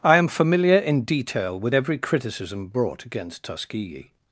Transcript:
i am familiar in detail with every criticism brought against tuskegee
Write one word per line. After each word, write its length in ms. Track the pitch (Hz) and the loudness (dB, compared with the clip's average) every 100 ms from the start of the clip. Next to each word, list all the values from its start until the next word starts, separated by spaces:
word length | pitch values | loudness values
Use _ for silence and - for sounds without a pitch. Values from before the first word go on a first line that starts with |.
i 140 | 160 170 | 6 6
am 120 | 170 | 4
familiar 480 | - 160 180 180 190 | 2 2 4 4 4
in 260 | 156 143 | 4 0
detail 580 | 113 143 120 117 92 92 | 0 -2 -2 -4 -4 -4
with 160 | 113 | 0
every 240 | 135 135 151 | 0 0 -4
criticism 680 | - 151 117 - 90 101 95 | -2 -2 -2 -8 -8 -8 -6
brought 360 | 123 110 67 | -2 -2 -4
against 380 | 117 110 85 - | -10 -8 -8 -12
tuskegee 680 | - 78 - 110 98 69 65 _ _ | -12 -10 -8 -8 -8 -10 -16 _ _